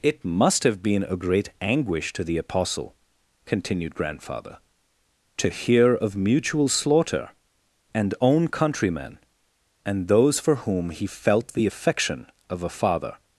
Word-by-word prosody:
"It 150 0 0
must 90 - +3
have 105 -5 +2
been 100 -1 +1
a 95 - -4
great 95 +2 -1
anguish 105 - -1
to - - -5
the 85 0 -2
apostle," 90 +2 -3 0.5
continued 85 -3 -3
Grandfather, - - -8 0.8
"to - - 0
hear 120 +1 +5
of 110 -3 -2
mutual 135 +9 +2
slaughter 155 +5 +2 0.6
and 105 -3 -1
own 145 +6 +4
countrymen, 145 - -2 0.7
and 100 -3 -3
those 135 +9 +5
for 155 +2 +3
whom 95 -8 -3
he 80 - -7
felt - - 0
the - - +1
affection - - -1 0.2
of 90 -1 -6
a 85 - -4
father. - - -2
105 Hz, 140 wpm, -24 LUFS, 90-145 Hz, 0.8 s, hear